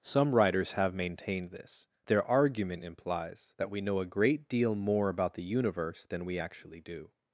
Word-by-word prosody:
Some 140 0 +2
writers 95 -5 +5
have 95 -2 +1
maintained 90 0 -4
this, - - -17 0.2
their - - +4
argument 120 -10 +2
implies 85 0 -7
that 95 - -3
we 100 0 -4
know 100 -1 -1
a 95 - -3
great 140 +11 +2
deal 120 -3 +2
more 105 0 +1
about 90 -1 -1
the - - -8
universe 90 -5 -2
than 90 0 -6
we 90 0 -4
actually 85 -1 -8
do. 85 +1 -13
95 Hz, 180 wpm, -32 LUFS, 90-105 Hz, 0.2 s, writers